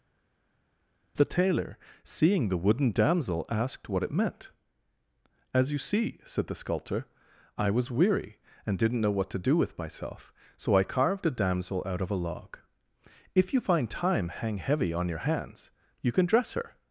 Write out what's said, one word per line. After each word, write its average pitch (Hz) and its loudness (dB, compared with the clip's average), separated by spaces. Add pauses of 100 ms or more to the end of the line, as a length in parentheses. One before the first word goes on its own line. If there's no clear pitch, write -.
(1160)
The 143 6
tailor, 180 0 (260)
seeing 156 2
the 90 0
wooden 113 2
damsel, 110 2
asked 113 -4
what 92 0
it - -4
meant. - -4 (1040)
'As 131 2
you 143 -2
see,' - -2
said - -2
the 90 -6
sculptor, 90 -4 (500)
'I 104 0
was 120 0
weary, 160 0 (280)
and 101 0
didn't 113 2
know 107 2
what 98 -2
to 98 -4
do 131 2
with - -2
myself, - -10 (240)
so 104 2
I 92 6
carved 170 -2
a 165 2
damsel 92 0
out 92 -2
of 92 -4
a 95 0
log; - -6 (760)
if 185 2
you 254 4
find 156 2
time 143 0
hang 107 -4
heavy 131 0
on 87 -2
your 80 -4
hands, 127 -4 (320)
you 123 2
can 180 2
dress 233 2
her.' - -6 (140)